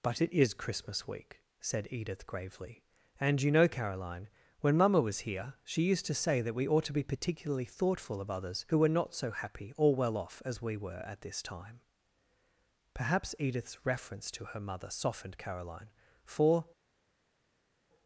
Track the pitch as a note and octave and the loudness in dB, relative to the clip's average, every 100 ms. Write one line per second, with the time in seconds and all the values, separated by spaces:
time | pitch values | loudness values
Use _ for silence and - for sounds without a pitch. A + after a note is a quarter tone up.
0 | A#2+ A#2 E3 F3+ B2+ - - - - G#2 | -2 0 2 6 4 4 -6 -6 -6 -8
1 | - G2+ - - _ _ - A2+ G#2 B2+ | -6 -10 -10 -20 _ _ -4 -4 -4 -6
2 | G#2+ F#2+ - F#2+ F#2 - F2+ A#2+ _ _ | -6 -8 -8 -8 -8 -10 -14 -14 _ _
3 | _ _ C#3 C#3+ C#3+ D#3 E3+ - G#2+ F#2+ | _ _ 2 4 6 6 6 4 -4 -4
4 | F2+ F2 G2+ _ _ _ D3 D#3 G3 F#3 | -6 -8 -12 _ _ _ 4 6 8 6
5 | A2+ G2 A2 F#2 B2 - - - F3 F#3 | 4 -2 -4 -4 -6 -12 -6 0 2 2
6 | - D3 F3 C3 A2+ A#2 C3+ D#3 - C#3+ | 0 -2 0 0 0 -2 2 2 2 -2
7 | C#3 C3 - D#3+ D3 C3+ B2 - F#3 F#3 | -2 -2 -2 -4 -4 -2 -4 0 0 0
8 | - G2+ G2 F#2 F#2 F#2 - D#3+ D#3 D#3+ | -4 -4 -2 -4 -4 -8 2 4 6 4
9 | - - A#2+ - G#2+ - G#2 C#3 D3+ C3 | 0 -4 -4 -4 -8 -8 -12 4 4 6
10 | A#2+ A2 E2+ - C3 A#2 A#2 G#2+ G2 F2+ | 2 0 -4 -8 -8 -4 -4 -4 -6 -8
11 | - G2+ G2+ - - F2+ G2+ A#2+ _ _ | -10 -10 -8 -8 -8 -10 -12 -18 _ _
12 | _ _ _ _ _ _ _ _ _ - | _ _ _ _ _ _ _ _ _ -6
13 | A#2+ F#3 - - C#3 B2 - - C3 B2+ | 0 0 -2 -4 -2 -2 -6 -4 -2 -2
14 | - G#2 - - - G#2+ G2+ F#2 - - | -6 -10 -10 -10 -10 -8 -6 -6 -8 -2
15 | B2+ - G2 F#2 - F2+ F2 E2 G2+ _ | -2 -2 -12 -10 -8 -6 -8 -12 -16 _
16 | _ _ - - D3+ E3+ D#3+ _ _ _ | _ _ -12 4 6 6 0 _ _ _
17 | _ _ _ _ _ _ _ _ _ _ | _ _ _ _ _ _ _ _ _ _